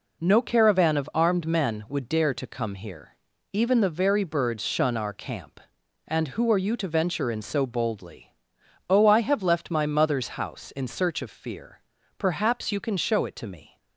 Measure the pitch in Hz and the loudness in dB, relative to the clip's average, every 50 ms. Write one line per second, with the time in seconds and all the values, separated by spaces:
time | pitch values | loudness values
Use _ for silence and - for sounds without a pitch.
0 | _ _ _ _ 160 180 196 233 240 - - 233 220 214 190 180 175 160 151 147 | _ _ _ _ 2 4 4 4 4 2 4 4 6 6 6 4 4 4 2 0
1 | 139 - - 156 165 170 180 180 147 160 165 170 147 120 110 107 107 117 139 143 | -2 -2 0 2 2 2 2 0 0 0 0 0 0 0 -2 -4 -8 -4 -4 -4
2 | 123 - 160 160 160 147 127 - 135 - - - 120 104 98 95 101 107 87 76 | -2 0 0 2 2 0 0 -2 -8 -10 -6 -4 -4 -4 -4 -6 -8 -10 -10 -12
3 | 71 - _ _ _ _ _ _ _ _ - 208 233 233 254 233 214 180 151 156 | -14 -20 _ _ _ _ _ _ _ _ -2 -2 2 2 2 2 2 0 0 0
4 | 185 196 202 214 196 151 - 147 127 120 117 107 - - - - - 127 120 113 | 0 2 2 0 -2 -2 -2 0 0 0 -2 -4 -6 -6 -2 0 0 0 0 -2
5 | 107 104 101 - - - 120 95 76 - _ - - _ _ _ _ _ _ _ | -4 -6 -6 -8 -8 -8 -8 -8 -8 -14 _ -20 -20 _ _ _ _ _ _ _
6 | _ - 160 160 160 135 - - 240 233 220 196 185 202 233 - - 170 151 160 | _ -4 -2 -2 -2 -2 -2 -2 0 2 2 0 0 -2 -4 -4 -4 -2 0 0
7 | 165 180 - - 147 120 113 110 107 - - 143 139 127 117 120 117 117 110 95 | 0 0 -2 -2 -2 -2 -2 -4 -6 -2 -2 -2 -2 0 -2 -2 -2 -2 -2 -6
8 | 90 85 78 67 - _ _ _ _ _ _ _ _ _ _ _ _ - 185 202 | -10 -16 -16 -18 -20 _ _ _ _ _ _ _ _ _ _ _ _ 2 4 6
9 | 214 214 208 233 214 220 285 226 196 175 170 165 - - 170 156 151 151 147 147 | 6 6 6 4 4 0 -2 0 2 2 2 2 0 -4 -2 -2 0 0 2 2
10 | 156 147 147 131 123 - - - 110 85 67 - - - - 139 135 120 - - | 2 2 2 -2 -2 -6 -6 -6 -6 -6 -6 -14 -18 -14 -8 -6 -6 -6 -2 -2
11 | 190 175 - - 135 110 - - - 123 101 82 71 - - _ _ _ _ _ | -2 -2 -2 -4 -10 -10 -12 -12 -10 -8 -8 -8 -10 -16 -20 _ _ _ _ _
12 | _ _ _ _ - 190 156 151 208 226 240 _ - - 202 202 - 233 208 180 | _ _ _ _ -2 -2 0 0 0 0 0 _ -4 -6 -6 -4 -2 -2 -4 -4
13 | - - 220 190 135 101 - - 131 101 92 - - - _ _ _ _ _ | -2 0 0 0 0 -2 -6 -8 -8 -8 -8 -12 -16 -20 _ _ _ _ _